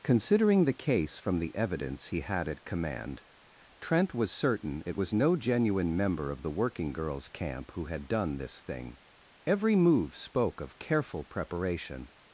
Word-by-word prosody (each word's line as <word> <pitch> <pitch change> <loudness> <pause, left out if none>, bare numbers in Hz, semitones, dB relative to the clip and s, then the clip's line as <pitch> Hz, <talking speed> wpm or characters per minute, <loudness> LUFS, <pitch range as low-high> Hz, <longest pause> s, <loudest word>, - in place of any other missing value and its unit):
Considering 195 - +6
the 135 - +3
case 75 -9 0
from 90 -4 -1
the 85 -1 -4
evidence 80 -11 -3
he - - -3
had - - -2
at - - -6
command 80 -3 -5 0.6
Trent 170 +2 +2
was 115 -6 0
certain 75 -2 -1
it 90 - -5
was 95 -2 -2
no 155 +11 +5
genuine 105 - +2
member 85 -7 0
of 70 - -8
the 80 - -3
working 90 - -2
girls' 80 -4 -5
camp 65 0 -7
who 85 -3 -6
had 75 -4 -7
done 70 - 0
this 65 -1 -8
thing. 60 -1 -10 0.5
Every 205 +4 +4
move 170 - +5
spoke - - -1
of - - -11
careful 150 - -1
preparation. 85 -7 -5
90 Hz, 165 wpm, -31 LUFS, 75-125 Hz, 0.6 s, Considering